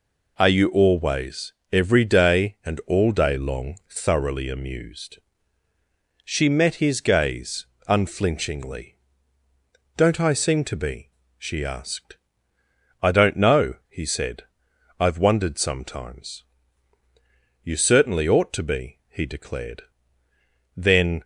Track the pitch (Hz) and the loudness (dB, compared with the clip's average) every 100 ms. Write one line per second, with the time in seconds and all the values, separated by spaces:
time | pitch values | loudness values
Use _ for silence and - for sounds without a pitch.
0 | _ _ _ - 95 95 98 98 98 90 | _ _ _ 2 4 4 2 4 4 4
1 | 78 69 65 - - _ _ 95 90 120 | 0 -4 -6 -12 -16 _ _ -2 2 2
2 | 113 101 90 90 104 _ - 78 - 90 | 4 4 6 4 0 _ -10 -10 -2 0
3 | 113 98 71 69 67 65 65 85 _ - | 2 2 0 0 -4 -6 -8 -12 _ -6
4 | - 78 69 67 65 65 65 64 57 - | 0 0 0 -6 -8 -8 -10 -10 -14 -18
5 | - - _ _ _ _ _ _ _ _ | -20 -20 _ _ _ _ _ _ _ _
6 | _ _ - - 147 147 165 - 151 131 | _ _ -10 0 2 4 2 2 -2 0
7 | - 90 73 62 - - - _ - 104 | 2 2 2 -4 -12 -14 -16 _ 0 0
8 | 95 - 95 78 - 73 65 64 - _ | 0 -2 -2 -2 -6 -8 -10 -14 -14 _
9 | _ _ _ _ _ _ _ _ _ - | _ _ _ _ _ _ _ _ _ 2
10 | 160 160 165 139 - 156 143 82 76 64 | 2 4 0 0 0 0 -2 -4 -6 -8
11 | - _ _ _ - 80 69 64 - - | -16 _ _ _ -10 -6 -6 -8 -12 -14
12 | _ - _ _ _ _ _ _ _ _ | _ -20 _ _ _ _ _ _ _ _
13 | 92 92 101 95 104 147 65 - _ - | 2 4 4 4 4 4 0 -6 _ -10
14 | 78 - 65 60 _ _ _ _ _ _ | -8 -6 -6 -8 _ _ _ _ _ _
15 | 90 82 98 107 92 73 - 65 - 69 | -2 2 2 2 -2 -4 -6 -6 -10 -14
16 | 62 62 - - _ _ _ _ _ _ | -14 -16 -18 -20 _ _ _ _ _ _
17 | _ _ _ _ _ _ - 80 - 123 | _ _ _ _ _ _ -8 -4 4 4
18 | 143 85 78 131 180 - 80 67 65 _ | 4 0 2 2 0 -6 -6 -6 -8 _
19 | _ - 73 71 - 67 58 58 _ _ | _ -8 -8 -8 -12 -10 -10 -14 _ _
20 | _ _ _ _ _ _ _ - 92 92 | _ _ _ _ _ _ _ -2 4 4
21 | 87 82 | 4 -2